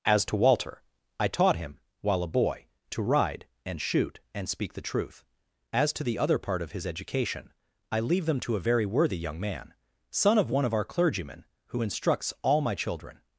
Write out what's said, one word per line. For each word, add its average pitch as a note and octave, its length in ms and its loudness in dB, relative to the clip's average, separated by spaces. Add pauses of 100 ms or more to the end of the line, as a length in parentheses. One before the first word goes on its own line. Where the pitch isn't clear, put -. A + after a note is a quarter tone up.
As G#2+ 200 4
to - 100 -2
Walter, A2+ 460 2 (380)
I G#2+ 80 2
taught F3 300 4
him, D2 220 -8 (220)
while F#2+ 220 2
a E2+ 40 -2
boy, F2 380 0 (240)
to - 140 -4
ride, G#2+ 420 0 (200)
and F2+ 160 -6
shoot, - 380 0 (140)
and G2 140 -6
speak - 260 -6
the - 80 -8
truth; - 440 -6 (480)
as C3+ 200 2
to D3 100 -8
the B2 140 0
other D3+ 200 2
part F#2 240 -2
of D#2+ 100 -6
his F2+ 140 -6
education, F2+ 640 -4 (400)
I A2 80 0
leave D#3 260 0
them D3 160 0
to A2+ 140 0
a F#2+ 60 0
very A2+ 240 2
worthy G#2+ 320 2
young D#2+ 220 -4
man, F2 340 -6 (360)
son A3+ 280 4
of C#3 120 2
one C3+ 160 2
of A2 80 0
our G#2+ 120 2
clergymen, E2 580 -2 (240)
who A#2+ 140 -4
instructs - 600 0
all D3 200 2
my A2+ 140 0
children." C#2+ 440 -6 (180)